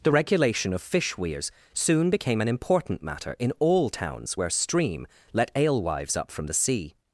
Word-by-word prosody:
The 155 - +5
regulation 145 - +3
of 90 - -6
fish 180 -2 0
weirs 80 -6 -4 0.2
soon 165 +2 +3
became 125 - +1
an 115 - 0
important 125 - 0
matter - - -8
in 125 +2 0
all 165 -2 +4
towns 70 -12 -6
where - - -2
stream 60 - +1 0.3
let - - +1
alewives 140 -5 +1
up - - -5
from 80 - -7
the 80 - -8
sea. 115 - +1
125 Hz, 175 wpm, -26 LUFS, -, 0.3 s, The